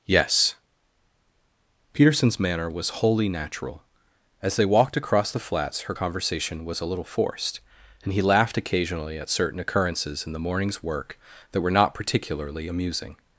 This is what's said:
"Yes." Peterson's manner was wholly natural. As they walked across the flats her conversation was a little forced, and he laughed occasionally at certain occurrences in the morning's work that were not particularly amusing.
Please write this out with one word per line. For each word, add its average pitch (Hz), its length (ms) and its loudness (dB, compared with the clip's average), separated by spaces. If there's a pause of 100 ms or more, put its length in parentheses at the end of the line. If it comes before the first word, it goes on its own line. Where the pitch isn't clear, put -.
"Yes." - 500 4 (1400)
Peterson's 143 460 6
manner 85 300 0
was 82 200 -4
wholly 110 400 2
natural. 78 540 -6 (580)
As 95 140 -2
they 110 100 6
walked 107 320 4
across 107 340 0
the 120 100 -4
flats - 420 -4
her - 120 -8
conversation 85 760 -4
was 82 160 -6
a 85 40 -4
little 90 180 -4
forced, - 560 -4 (440)
and 98 100 -4
he 101 80 2
laughed 98 360 4
occasionally 82 600 -2
at 78 120 -8
certain 90 300 0
occurrences 87 680 -2
in 80 60 -6
the 80 60 -6
morning's 92 440 -2
work 76 340 -6 (340)
that 95 100 0
were 87 100 2
not 101 240 4
particularly 78 760 -4
amusing. 87 500 -4 (220)